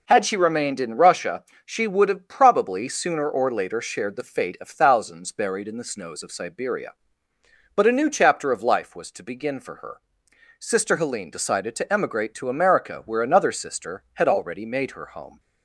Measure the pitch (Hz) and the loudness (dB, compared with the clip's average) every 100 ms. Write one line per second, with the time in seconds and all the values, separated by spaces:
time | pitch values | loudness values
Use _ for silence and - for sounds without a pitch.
0 | - 247 202 202 170 156 143 131 123 113 | 4 4 4 0 2 2 -2 -2 -4 6
1 | 175 160 98 90 _ _ - - 220 190 | 6 6 -4 -8 _ _ -12 -6 -2 2
2 | 196 190 _ - 262 139 104 95 131 - | 2 0 _ 6 6 6 -2 -6 -6 -6
3 | 180 160 147 135 131 113 92 110 - - | -6 -4 -2 0 0 -2 -2 -4 -6 -4
4 | 104 98 - - 92 90 - - 151 120 | -4 -6 -6 -4 -4 -6 -18 2 4 4
5 | 92 82 90 - 101 95 104 117 117 - | 0 -14 -14 -6 -4 -4 -8 -10 -12 -12
6 | 85 78 87 - 90 82 127 85 62 _ | -12 -14 -14 -12 -12 -8 -6 -6 -8 _
7 | _ _ _ _ _ _ _ - 208 254 | _ _ _ _ _ _ _ 2 4 4
8 | 302 - 170 - 143 110 117 98 82 90 | 0 4 4 4 -2 0 2 2 0 -16
9 | 82 - 95 127 147 131 - 76 55 - | -18 -16 -14 -8 -8 -8 -12 -16 -16 -18
10 | _ _ _ _ _ _ - 240 - 165 | _ _ _ _ _ _ -2 0 2 0
11 | 156 117 82 90 - 101 98 - - 208 | 0 -4 -8 -8 -2 -2 -2 -6 -2 -2
12 | 139 113 110 - 127 135 185 160 - 73 | 0 -2 -4 -6 -8 0 4 4 0 -14
13 | - 110 117 185 156 - 82 - 85 95 | -6 -4 4 4 4 -4 -10 -12 -12 -12
14 | _ - 156 101 85 85 110 127 135 - | _ -2 0 0 -2 -10 -8 -6 -6 -10
15 | 73 - 67 69 _ _ | -16 -16 -18 _ _ _